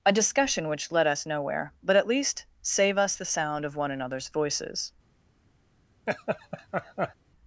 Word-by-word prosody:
A 200 - +8
discussion 220 - +4
which 150 0 -3
led 165 -1 +5
us 145 0 +2
nowhere, 150 -2 -3
but 195 - +4
at 200 - +7
least 270 +4 +1 0.2
save 200 0 +4
us 200 -2 +4
the 185 - -9
sound 150 -3 0
of 145 0 -7
one 145 -1 -1
another's 130 0 -5
voices. 150 -2 -2
160 Hz, 135 wpm, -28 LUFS, 145-200 Hz, 0.2 s, A